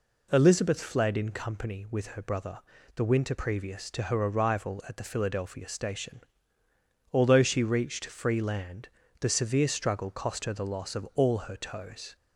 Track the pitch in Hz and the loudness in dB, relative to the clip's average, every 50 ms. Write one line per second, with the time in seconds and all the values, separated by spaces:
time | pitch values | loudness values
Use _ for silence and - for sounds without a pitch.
0 | _ _ _ _ _ _ - 135 139 175 185 - 190 165 151 - - - - 131 | _ _ _ _ _ _ 4 8 10 8 8 8 4 0 0 0 -2 -4 0 2
1 | 110 107 101 107 107 107 104 - - 113 107 104 - 110 98 95 101 104 113 107 | 2 2 2 0 -2 -4 -6 -6 -6 -6 -6 -6 -6 -8 -6 -8 -8 -4 -4 -4
2 | 101 - - 104 98 - 104 95 - 92 95 - _ _ - - - - _ - | -4 -6 -10 -10 -6 -4 -4 -4 -4 -8 -12 -12 _ _ -20 -20 -20 -14 _ -2
3 | 117 110 127 135 135 - 135 - - 117 107 101 95 95 95 101 - - - - | 2 4 4 4 4 0 -4 -4 -2 -2 -2 -2 -4 -8 -10 -10 -12 -8 -6 -6
4 | 104 87 120 110 107 104 101 110 110 113 110 101 - 98 95 101 - - 107 - | -2 -2 0 0 0 0 2 2 2 2 2 0 -2 -6 -8 -8 -10 -12 -12 -12
5 | - - - 117 104 98 92 98 90 - - - 95 - - - - 104 98 - | -12 -6 -2 -2 -2 0 -2 -4 -6 -6 -10 -14 -12 -12 -8 -6 -6 -6 -6 -8
6 | - - - - - _ _ _ _ _ _ _ _ _ _ _ _ _ _ _ | -10 -12 -14 -20 -20 _ _ _ _ _ _ _ _ _ _ _ _ _ _ _
7 | _ _ - 131 127 120 131 131 131 - - 127 120 110 117 120 120 139 - - | _ _ 4 4 8 8 8 8 8 6 4 2 2 2 2 0 0 -2 -6 -10
8 | - - - - - 120 117 113 110 107 104 101 92 87 90 104 120 - _ _ | -10 -12 -14 -4 0 0 0 2 0 -2 -2 -4 -6 -8 -12 -14 -16 -18 _ _
9 | _ _ _ _ - 117 - - 127 110 127 139 147 135 - - - 120 104 101 | _ _ _ _ -2 0 0 0 0 2 2 2 2 2 0 -2 0 -2 -2 -2
10 | 98 98 - - - 120 - - - 117 104 101 101 98 98 95 95 - - 110 | -4 -8 -8 -4 -6 -6 -6 -4 -6 -6 -4 -4 -4 -4 -4 -6 -8 -6 -8 -8
11 | 95 - _ - 135 123 120 104 - - 98 - - - - 104 95 98 104 - | -8 -4 _ 4 4 4 4 0 -4 -8 -10 -12 -10 -10 -10 -12 -12 -12 -16 -16
12 | - - - _ _ _ _ | -18 -18 -20 _ _ _ _